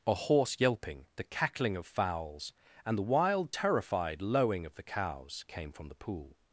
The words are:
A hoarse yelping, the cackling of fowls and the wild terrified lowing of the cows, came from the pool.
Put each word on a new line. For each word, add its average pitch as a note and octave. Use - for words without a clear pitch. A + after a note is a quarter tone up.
A G#2+
hoarse C#3
yelping, G#2+
the -
cackling A#2+
of F2
fowls E2
and A2
the G2+
wild E3
terrified F#2
lowing G#2+
of D#2
the -
cows, D2
came D#2
from D#2
the -
pool. D2+